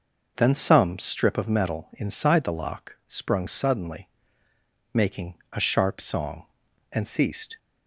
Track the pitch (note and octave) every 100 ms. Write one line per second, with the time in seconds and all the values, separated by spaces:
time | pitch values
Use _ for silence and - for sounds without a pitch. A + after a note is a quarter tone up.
0 | _ _ _ - A#2+ C#3 - D3+ F2+ F2
1 | - - A2 - G#2 A2 F2+ D#2+ - -
2 | G#2 - D3 E3 - E2 D2 - - -
3 | _ - - G2+ F2 - C3+ A#2+ E2+ D#2+
4 | - _ _ _ _ _ _ _ _ A#2
5 | G2+ - F2 - _ - - - G2 -
6 | - F2 D2 D#2+ - _ _ _ _ A2
7 | G#2 - G2+ - - - _ _